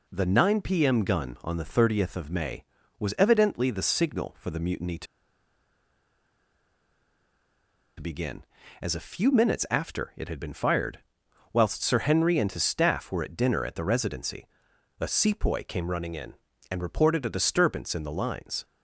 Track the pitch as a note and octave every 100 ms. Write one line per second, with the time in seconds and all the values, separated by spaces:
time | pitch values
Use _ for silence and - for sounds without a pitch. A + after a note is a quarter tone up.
0 | _ F2 F2+ G#2 G3 G#3+ - F3+ C#3 B2
1 | G2+ F2+ C2 - - E2+ D#2+ - A#2 G#2+
2 | F#2 F2+ D2+ F2 D2 A1+ _ _ _ _
3 | G#2 - G#3 A3 G#3+ - B2+ F#2+ - -
4 | E3 F#2 A1+ - - D#2+ E2+ F2+ F2 E2
5 | - _ _ _ _ _ _ _ _ _
6 | _ _ _ _ _ _ _ _ _ _
7 | _ _ _ _ _ _ _ _ _ -
8 | D#2 D2+ D#2 G1+ - _ - - F2 E2
9 | - - A#3 C4+ A#3 - - C3 D#3+ -
10 | - - D#2+ D#2 D#2 C#2+ C3+ E3 A1+ -
11 | _ _ _ _ _ A#2 A2 - - A#2+
12 | - D#3+ E3 E3+ G2+ - - - E3+ -
13 | - F2+ D2+ E2+ B2+ D#2+ A#1+ - E2+ B2
14 | G#2 C2+ - - - _ _ _ _ _
15 | E2 - G#2+ G#2 - C2 - G2 E2+ F2
16 | E2+ D#2+ A#1+ - _ _ - F#2 F2 -
17 | D#3 D#3 B2 F2 - - F3 C#2+ - E2
18 | D2+ D#2+ A#2+ D#2+ - - - _